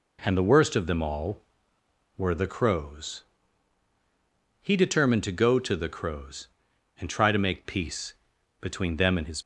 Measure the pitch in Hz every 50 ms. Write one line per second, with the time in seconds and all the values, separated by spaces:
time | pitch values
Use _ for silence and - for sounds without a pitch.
0 | _ _ _ - - 107 95 92 92 98 131 156 151 - - 117 87 80 87 82
1 | 78 76 76 76 78 92 107 - _ _ _ _ _ _ _ _ _ _ _ _
2 | _ _ _ - 95 90 87 80 95 90 - - 127 113 95 82 73 73 73 73
3 | 76 - - - _ _ _ _ _ _ _ _ _ _ _ _ _ _ _ _
4 | _ _ _ _ _ _ _ _ _ _ _ _ _ - 202 180 185 - - 156
5 | 147 127 120 107 90 101 92 85 113 120 127 131 127 - 104 78 82 78 - -
6 | - 85 76 71 69 69 - - - _ _ _ _ _ _ _ _ _ _ -
7 | 95 82 - - 110 107 104 101 98 95 87 - _ - - 101 85 73 - -
8 | - - - _ _ _ _ _ _ _ _ _ - 95 - - 98 87 80 78
9 | 92 92 92 87 71 80 78 - -